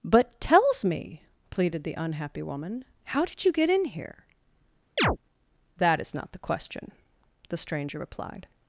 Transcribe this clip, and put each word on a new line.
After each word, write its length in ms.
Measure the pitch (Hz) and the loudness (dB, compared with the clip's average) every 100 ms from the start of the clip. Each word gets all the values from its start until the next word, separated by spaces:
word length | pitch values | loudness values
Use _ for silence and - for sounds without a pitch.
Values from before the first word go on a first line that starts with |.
"But 360 | 165 226 254 _ | 6 4 4 _
tells 440 | - 330 539 508 | 6 6 8 2
me," 380 | 190 151 - 156 _ _ _ | 0 -2 -6 -16 _ _ _
pleaded 340 | - 180 160 | 0 0 0
the 100 | 156 | -6
unhappy 480 | - 165 151 147 151 | -4 -4 -4 -6 -8
woman, 420 | 151 143 165 240 254 _ | -8 -8 -8 -10 -12 _
"how 200 | - 277 | -4 -2
did 200 | 349 - | -2 2
you 60 | 381 | 2
get 180 | 311 320 | 4 2
in 160 | 381 | 2
here?" 400 | 339 156 - - _ _ _ _ _ _ _ - - - _ _ _ _ _ - | 0 -6 -12 -16 _ _ _ _ _ _ _ 0 0 0 _ _ _ _ _ 0
"That 220 | 175 160 | 2 2
is 140 | - | -2
not 180 | 147 - | -8 -8
the 80 | - | -12
question," 520 | - - - - - _ _ _ _ _ - | -4 -4 -4 -10 -12 _ _ _ _ _ -8
the 80 | 170 | -8
stranger 420 | - 151 143 151 | -4 -4 -4 -8
replied. 500 | - - - - - _ | -10 -10 -10 -12 -18 _